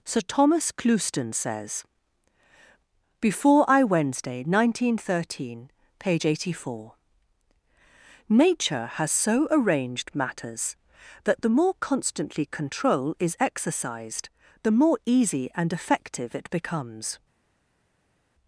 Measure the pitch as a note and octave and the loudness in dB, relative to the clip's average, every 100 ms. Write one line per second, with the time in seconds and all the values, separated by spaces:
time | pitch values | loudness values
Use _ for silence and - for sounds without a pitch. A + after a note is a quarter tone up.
0 | - A#3 - - C#4+ E4 - - A#3+ A3 | -2 -4 -2 4 4 4 0 -2 2 2
1 | - D#3+ A2+ - B2+ G#2+ G#2 - - _ | 0 -4 -4 -4 -4 -6 -8 -10 -10 _
2 | _ _ _ _ _ _ - _ _ _ | _ _ _ _ _ _ -20 _ _ _
3 | _ _ A3+ F3 C#4+ D4 C#4+ C4+ B3 E3+ | _ _ 0 4 6 6 6 4 4 2
4 | C#3+ B2+ - B2 C#3 G3 A#3 A3+ B3 A3+ | 0 -2 -6 -4 0 2 2 2 0 0
5 | - F3 E3 - B2+ A#2 A#2+ _ _ _ | -2 -4 -4 -8 -10 -10 -18 _ _ _
6 | G3 E3 D#3+ D3+ F3+ D#3+ C#3+ A#2 A2 _ | -2 0 2 0 -4 -6 -8 -10 -14 _
7 | _ _ _ _ _ _ _ _ _ _ | _ _ _ _ _ _ _ _ _ _
8 | - - _ A3 F4 F4 - C3 A2+ - | -20 -20 _ 6 6 4 -2 -4 -6 -4
9 | D#3 - G#3+ A#3 D#4 D#4 G#3+ D3 B2 B2 | -2 0 0 0 2 2 4 0 -2 -8
10 | - D3 B2+ - A#2+ A#2 - - _ _ | -6 -4 -4 -4 -12 -8 -8 -10 _ _
11 | - - - - A#3 A#3 F#4 - - C4+ | -20 -6 -2 0 2 2 2 -2 -4 -2
12 | - - D3+ - D3 - C#3+ - C4+ D#3+ | -2 -6 -6 -4 -6 -6 -8 -2 0 0
13 | C3+ - E3+ - B3+ - F3+ - C3+ A#2 | -2 -2 -4 -2 -4 -2 -6 -6 -8 -10
14 | A2+ - - _ _ _ A3+ A3 D#4+ C#4+ | -10 -10 -12 _ _ _ 0 4 4 2
15 | - B3+ A3+ C#3+ B2+ - E3+ F3 - C#4+ | 2 2 2 0 -4 -2 -2 -2 -2 -2
16 | - - A#2+ - - F3 - D#3+ A#2+ A2 | -2 -10 -8 -8 -6 -6 -4 -6 -8 -10
17 | - - _ _ _ _ _ _ _ _ | -12 -12 _ _ _ _ _ _ _ _
18 | _ _ _ _ | _ _ _ _